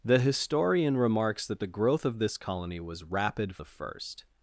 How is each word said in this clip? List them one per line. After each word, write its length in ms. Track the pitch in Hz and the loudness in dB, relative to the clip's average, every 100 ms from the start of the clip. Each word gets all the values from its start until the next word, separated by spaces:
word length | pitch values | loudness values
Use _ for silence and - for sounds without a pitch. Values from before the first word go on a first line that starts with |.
The 160 | 107 127 | 6 6
historian 760 | 131 139 - 151 180 180 151 131 | 6 0 0 0 2 2 2 4
remarks 480 | 120 110 110 104 | 4 4 2 -2
that 160 | - 104 | -6 -6
the 80 | 98 | -4
growth 380 | 98 113 156 | 0 2 2
of 140 | 135 113 | 0 0
this 180 | 107 - | -2 -2
Colony 420 | - 92 87 87 | -4 -4 -4 -6
was 240 | 85 82 | -8 -10
rapid 540 | 82 95 104 - 101 92 | -4 -2 -2 -2 -6 -6
the 60 | |
first. 600 | - - - - - - _ _ | -16 -10 -10 -10 -14 -16 _ _